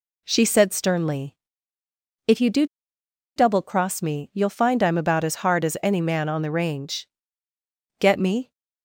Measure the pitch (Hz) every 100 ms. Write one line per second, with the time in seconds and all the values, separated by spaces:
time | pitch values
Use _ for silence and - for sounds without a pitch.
0 | _ _ - - 220 - 196 - 190 180
1 | 160 143 139 _ _ _ _ _ _ _
2 | _ _ - 220 247 277 302 _ _ _
3 | _ _ _ - 233 196 - 196 185 -
4 | 165 147 147 196 202 - 233 247 185 170
5 | 160 160 160 - 190 175 160 - 202 202
6 | 165 160 151 156 156 160 170 143 139 -
7 | - _ _ _ _ _ _ _ _ _
8 | 196 - 185 220 254 _ _ _